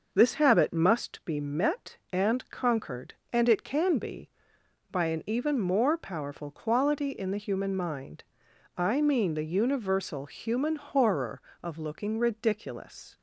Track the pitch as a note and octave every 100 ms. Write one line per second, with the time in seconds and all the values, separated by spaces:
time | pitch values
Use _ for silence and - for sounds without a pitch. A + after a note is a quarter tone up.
0 | _ F#3 B3 - D4 F#3+ D#3 D#3+ E3 A#3
1 | - - - D3+ C#3+ D3 A3 A#4+ - -
2 | _ F3+ G3+ B3 - - B3 A3+ - B2
3 | C#3 - _ A#3+ A#3+ G#3+ - C#4+ F#4 C#4+
4 | G#2+ A#2+ D3 _ _ _ _ _ _ F#3
5 | E3 D#3+ - A3+ C#4+ C#4+ F3+ F#3+ C4 D#4+
6 | - E3+ C#3+ - D3 - - A#3+ C#4+ D4
7 | C#4+ - F#3+ G3+ G3+ F#3+ G3 F#3+ F3 C#3+
8 | C#3 D3+ - _ _ _ _ - F3+ C4+
9 | D4 C4+ F#3+ D3+ D#3 F3+ B3 C#4 G3+ F#3+
10 | - C#3+ C#3+ - - A#3+ D4+ D#4 - C#4
11 | A#3 D#3+ A#2 B2 - - E3+ D#3 D#3 -
12 | G#3 A3 A#3 A3 A3+ G#3 - A#2 - -
13 | - -